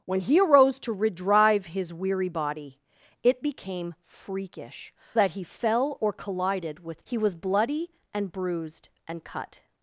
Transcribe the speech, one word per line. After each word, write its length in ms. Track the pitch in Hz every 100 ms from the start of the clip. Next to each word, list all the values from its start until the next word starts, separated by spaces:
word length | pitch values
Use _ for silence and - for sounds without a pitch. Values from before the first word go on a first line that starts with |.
When 160 | - 190
he 180 | 185 320
arose 400 | 381 285 269 269
to 140 | -
redrive 720 | 196 214 175 185 208 214 208 170
his 260 | 180 170
weary 360 | 165 190 190 185
body 500 | 160 147 156 147 - _ _ _ _
it 160 | 240 254
became 540 | 285 - 196 180 170 165
freakish, 920 | _ - - 196 190 - 123 - - _ -
that 160 | 226 196
he 120 | 175
fell 540 | 180 - 226 233 285 -
or 120 | 214
collided 720 | - - 185 185 196 165 151
with. 200 | 165 160
He 140 | - 233
was 160 | 208
bloody 560 | 170 190 196 233 302 349 _ _
and 160 | 208 196
bruised 580 | 190 180 170 160 - - _ -
and 160 | 170
cut. 360 | - 143 107 - _ _